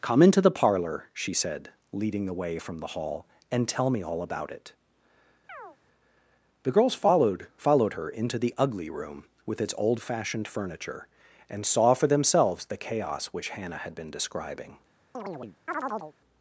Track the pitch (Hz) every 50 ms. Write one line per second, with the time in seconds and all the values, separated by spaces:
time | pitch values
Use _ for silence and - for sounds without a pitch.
0 | - - 120 135 165 190 185 196 185 185 - - - 110 101 90 85 82 78 -
1 | - _ _ - - - - - - 87 76 71 65 - _ _ _ _ - 101
2 | 107 107 101 101 101 95 90 90 90 85 82 82 - - 85 80 78 - - 85
3 | 78 76 76 78 - _ _ _ _ _ - 123 120 - - - 131 131 127 107
4 | 87 78 82 82 87 82 92 76 76 69 69 - _ - _ _ _ _ _ _
5 | _ _ _ _ _ _ _ _ _ - 719 587 466 359 302 _ _ _ _ _
6 | _ _ _ _ _ _ _ _ _ _ _ _ _ 135 127 202 240 254 - -
7 | - 151 180 175 131 107 92 90 - - _ _ - 147 151 139 110 98 - 82
8 | 80 - - 113 113 120 - 117 120 120 - - 135 139 110 95 82 76 78 71
9 | 76 76 73 71 - _ _ _ _ - 110 - 110 98 - - 104 110 123 113
10 | - - 123 113 107 - - 113 104 - - 107 101 92 80 - - - - -
11 | - _ _ _ _ - _ _ - _ - 101 98 - - 117 113 120 131 -
12 | - 143 147 143 139 - - 175 135 98 87 - - _ 104 - - - 113 110
13 | 95 76 73 71 - - - 87 82 - - 107 95 90 80 78 - - 80 82
14 | 80 78 76 76 - - - 85 80 73 71 - - - 104 _ _ _ _ _
15 | _ _ _ 254 202 202 170 135 120 104 85 _ _ - 339 294 254 262 214 220
16 | 165 156 _ _ _ _ _ _